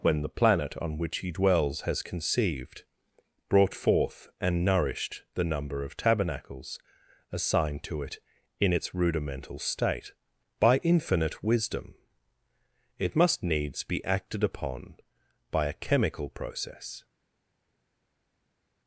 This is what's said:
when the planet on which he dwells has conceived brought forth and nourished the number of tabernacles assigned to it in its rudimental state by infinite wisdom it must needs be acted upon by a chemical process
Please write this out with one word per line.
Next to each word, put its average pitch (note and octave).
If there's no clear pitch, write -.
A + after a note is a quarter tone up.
when D#2
the -
planet F#2
on D#2
which E2
he F2+
dwells E2+
has D#2
conceived E2
brought G2
forth -
and F2
nourished F2
the F2+
number D2
of C#2
tabernacles D#2+
assigned D#2
to D2+
it -
in F#2
its -
rudimental D2
state -
by A#2+
infinite G2
wisdom A2
it F#2
must E3+
needs D2+
be -
acted F#2+
upon C2
by D#2
a C#2+
chemical E2
process -